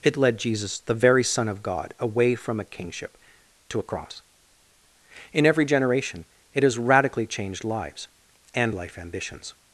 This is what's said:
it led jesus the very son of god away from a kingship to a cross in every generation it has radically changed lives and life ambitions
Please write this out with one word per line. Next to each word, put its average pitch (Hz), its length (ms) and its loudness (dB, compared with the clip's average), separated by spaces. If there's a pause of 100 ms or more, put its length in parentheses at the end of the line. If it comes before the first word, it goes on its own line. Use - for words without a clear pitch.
it 139 140 4
led 123 220 4
jesus 104 400 -4
the - 160 -2
very 127 280 6
son 117 240 -2
of 101 140 -6
god 90 380 -6
away 120 360 2
from 113 240 -6
a 98 60 -6
kingship - 520 -12 (520)
to 113 100 -4
a 98 40 -6
cross - 380 -10 (1080)
in 151 140 4
every 156 200 6
generation 131 600 0 (280)
it 139 100 2
has 120 160 2
radically 127 480 4
changed 98 360 -8
lives 110 440 -6 (460)
and 117 220 0
life 87 240 -10
ambitions 87 560 -12 (200)